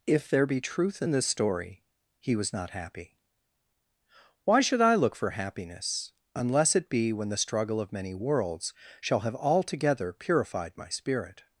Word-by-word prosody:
If 150 Hz, -1 st, +2 dB
there 135 Hz, -, +5 dB
be 135 Hz, -2 st, -1 dB
truth 180 Hz, +9 st, -2 dB
in -, -, 0 dB
this 130 Hz, -3 st, +2 dB
story, 90 Hz, -2 st, -1 dB, 0.4 s
He 125 Hz, -, 0 dB
was 105 Hz, -2 st, -1 dB
not 90 Hz, -1 st, -6 dB
happy. -, -, -12 dB, 1.3 s
Why 225 Hz, +7 st, +7 dB
should 255 Hz, -2 st, +3 dB
I 230 Hz, 0 st, +8 dB
look 210 Hz, -, +2 dB
for -, -, -3 dB
happiness, 95 Hz, -3 st, -5 dB, 0.2 s
unless 145 Hz, +7 st, +4 dB
it 185 Hz, -2 st, +1 dB
be 115 Hz, -3 st, +1 dB
when 105 Hz, -1 st, -4 dB
the 105 Hz, -, -4 dB
struggle 110 Hz, 0 st, 0 dB
of 105 Hz, -4 st, -5 dB
many 95 Hz, -2 st, -7 dB
worlds 95 Hz, -, -2 dB, 0.3 s
shall -, -, +1 dB
have 115 Hz, -1 st, -4 dB
altogether 145 Hz, -, +1 dB
purified -, -, -1 dB
my -, -, -14 dB
spirit? -, -, -4 dB
120 Hz, 165 wpm, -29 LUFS, 100-155 Hz, 1.3 s, I